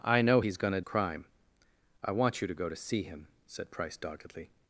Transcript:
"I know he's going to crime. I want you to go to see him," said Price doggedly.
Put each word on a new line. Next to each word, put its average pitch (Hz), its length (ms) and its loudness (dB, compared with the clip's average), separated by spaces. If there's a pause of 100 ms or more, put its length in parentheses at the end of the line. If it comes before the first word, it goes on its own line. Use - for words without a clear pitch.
"I 120 200 6
know 120 180 8
he's 104 180 2
going 98 180 0
to 95 60 0
crime. 87 460 -2 (760)
I 101 80 -2
want 117 300 0
you 101 60 -2
to 87 60 -6
go 85 160 -4
to 80 60 -8
see - 260 -4
him," 76 240 -12 (220)
said - 240 -12
Price 80 240 -8
doggedly. 80 540 -12 (200)